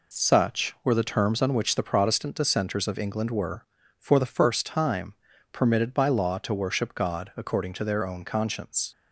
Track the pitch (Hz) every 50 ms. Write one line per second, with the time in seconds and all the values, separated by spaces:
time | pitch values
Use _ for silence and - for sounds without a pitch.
0 | _ _ - - - - 143 110 95 - - - - - - _ _ 131 117 113
1 | 110 - - 113 101 104 110 - 139 131 135 120 - - - - - - - 104
2 | 101 107 110 - - 147 147 - 147 - - 110 95 90 - 104 - 110 95 104
3 | 104 101 101 107 110 117 120 107 92 85 90 110 _ _ _ _ _ _ _ _
4 | _ - 143 139 131 - - - 156 123 113 - - - - 160 160 143 104 92
5 | 90 98 - _ _ _ _ _ _ _ - - 131 120 117 110 117 120 - -
6 | 135 143 135 110 92 90 90 95 - - 107 98 98 92 - - 120 - - -
7 | 98 87 85 85 95 101 - - 110 - - 101 90 92 92 - 107 107 104 107
8 | 101 92 92 90 90 - - 110 110 110 - - 85 _ - - - - - _
9 | _ _